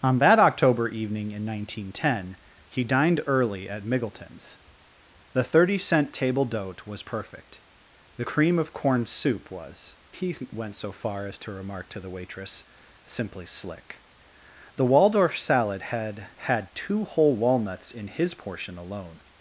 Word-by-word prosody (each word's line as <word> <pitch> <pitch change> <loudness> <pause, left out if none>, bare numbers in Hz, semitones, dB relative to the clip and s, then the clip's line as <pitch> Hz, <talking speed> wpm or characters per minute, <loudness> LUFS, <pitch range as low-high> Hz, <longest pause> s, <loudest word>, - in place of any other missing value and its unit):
On 130 -1 +4
that 205 - +9
October 125 - +6
evening 105 -1 -5
in 105 0 -7
nineteen 110 -2 -7
ten 100 - -1 0.3
he 125 - -2
dined 150 +7 +3
early 115 -8 +1
at 100 0 -8
Miggleton's. 120 -2 -5 0.8
The 130 - +3
thirty 175 +9 +5
cent 165 -6 +3
table 130 +1 +1
d'hote 105 -6 -7
was 105 -1 -8
perfect. - - -10 0.5
The 120 - -5
cream 155 +7 +3
of 160 0 -2
corn 130 -5 +1
soup - - +1
was, - - -9 0.2
he 180 -3 -5
went 110 -2 -8
so 100 -2 -4
far 100 -2 -6
as 100 - -6
to 105 - -10
remark 95 -1 -10
to 105 - -9
the 95 -1 -12
waitress, 95 +1 -7 0.4
"simply - - -5
slick"; - - -7 0.7
the 130 - +2
Waldorf 185 - +6
salad 105 -6 +2
had 110 -4 -6
had 110 -7 -1
two 210 +1 -2
whole 155 -6 +4
walnuts 115 -5 0
in 110 -4 -10
his 170 - -1
portion 90 -2 -9
alone. 85 -2 -12
115 Hz, 150 wpm, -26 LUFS, 100-140 Hz, 0.8 s, that